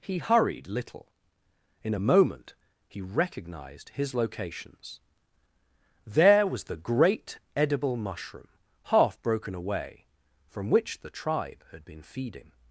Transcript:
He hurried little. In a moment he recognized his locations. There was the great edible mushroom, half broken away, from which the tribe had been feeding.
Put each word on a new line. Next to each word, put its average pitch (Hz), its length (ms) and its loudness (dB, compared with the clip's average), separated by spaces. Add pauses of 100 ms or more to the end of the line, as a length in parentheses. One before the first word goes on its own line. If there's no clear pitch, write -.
He 185 160 -4
hurried 131 500 2
little. - 440 -8 (720)
In 110 100 -2
a 101 60 -2
moment 113 580 2 (340)
he - 140 -12
recognized 87 880 -6
his 139 240 -6
locations. - 880 -6 (1040)
There 196 420 6
was 131 180 -4
the 90 120 -6
great 127 640 2 (160)
edible 139 420 0
mushroom, - 500 -8 (360)
half 165 380 4
broken 110 340 -2
away, 87 500 -6 (420)
from 101 220 -6
which - 320 0
the - 80 -12
tribe 131 600 -6
had 85 120 -16
been 78 200 -16
feeding. - 480 -12 (200)